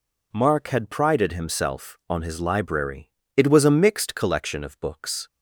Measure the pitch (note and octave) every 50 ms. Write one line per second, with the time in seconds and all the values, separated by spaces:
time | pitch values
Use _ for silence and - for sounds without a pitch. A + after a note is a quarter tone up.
0 | _ _ _ _ _ _ - G#2+ A#2+ C#3+ D3+ D3 _ - - A#2 A2 - - -
1 | D3 D#3 D#3+ B2 G2+ E2+ E2+ F#2 E2 D#2+ - - E2+ C#2 C2 B1 - - - _
2 | _ _ F2 E2+ D#2+ E2 D#2+ E2 E2+ E2+ F#2+ G#2 F#2 - E2 D2+ C#2+ C#2 C#2 C2
3 | C2+ _ _ _ _ _ _ - C3+ C#3+ D3 D#3 C#3 D3 D3 D3+ F#3 G#3+ - -
4 | - - - - - F#2+ E2 D2 - - - D2 D2 C#2 - _ - D2 D2 _
5 | - - - - - _ _ _